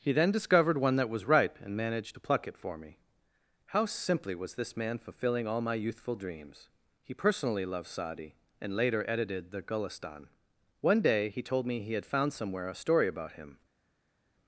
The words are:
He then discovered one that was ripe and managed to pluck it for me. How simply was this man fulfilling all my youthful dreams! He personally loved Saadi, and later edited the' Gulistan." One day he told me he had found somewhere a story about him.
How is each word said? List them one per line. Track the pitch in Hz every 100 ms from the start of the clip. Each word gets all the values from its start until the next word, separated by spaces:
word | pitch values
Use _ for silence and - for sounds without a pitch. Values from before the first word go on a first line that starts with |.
He | 147
then | 131 175
discovered | 208 - 175 160 151
one | 135
that | 131 120
was | 110
ripe | 101 151 98 -
and | 101 104
managed | 113 113 107
to | -
pluck | - 139 -
it | -
for | 98 80
me. | 78 - _ _ _ _ _ _ -
How | 196 220
simply | - - 175 98
was | 87 92
this | - 120 -
man | 110 120
fulfilling | - - 123 120 110
all | 113
my | 117
youthful | 113 110 117 - 113
dreams! | 95 80 73 - - _ _ _
He | -
personally | 127 208 202 131 104
loved | 92 90 85
Saadi, | - 82 80 78 _ _ _
and | 101 98
later | 123 110 101
edited | 113 104 95 87
the' | 101 87
Gulistan." | 110 98 - 85 73 69 _ _ _ _ _
One | 151 220
day | 160 107 107
he | 113
told | - 131 123
me | 120
he | 104
had | 110 -
found | 139 143
somewhere | - 101 92 90
a |
story | 90 - 165 101
about | 80 80
him. | - 73 69 _ _ _ _ _ _ _ _